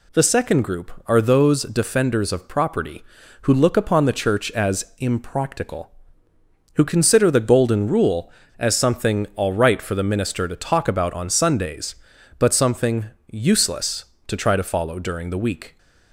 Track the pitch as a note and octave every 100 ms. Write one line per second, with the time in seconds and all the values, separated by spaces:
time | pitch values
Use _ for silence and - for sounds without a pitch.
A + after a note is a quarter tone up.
0 | _ - D#3+ A#3+ B3 E3 G#2 F2 E2+ -
1 | - A#2 A2 C3+ D3 C#3 - A2+ A2 C3
2 | C3 A#2 G2+ F#2 - C#3+ D#3 - D#2+ C#2+
3 | - - - - - C3+ E3 - G3+ E3
4 | C#3 - A#2 G#2 - A2+ G2+ G2 - -
5 | B2+ A#2 - C#3 C3+ - - D#2+ - -
6 | - _ _ _ _ _ _ - D3+ E3+
7 | E3 A3+ G3 B2+ A2 B2+ B2 G#2+ G#2 G#3
8 | D#3+ F2 - - _ - A#2 - B2+ A#2
9 | A2+ G#2 G#2 - G2 F#2+ B2+ F#2+ - G2
10 | G2 G#2 F#2 - F2+ F2 - E3 - F#2+
11 | F2 F2 F2 - E3 B2+ F2 D2 - -
12 | - _ - - A#2+ - B2+ A#2+ A#2+ A2+
13 | G#2+ _ - G#2+ B2+ G#3+ - D2+ - -
14 | - _ - G#2 A#2 G2 F#2 F2+ E2 F2
15 | F2+ E2+ F2 F#2 A#2 F2 - _ _ _
16 | _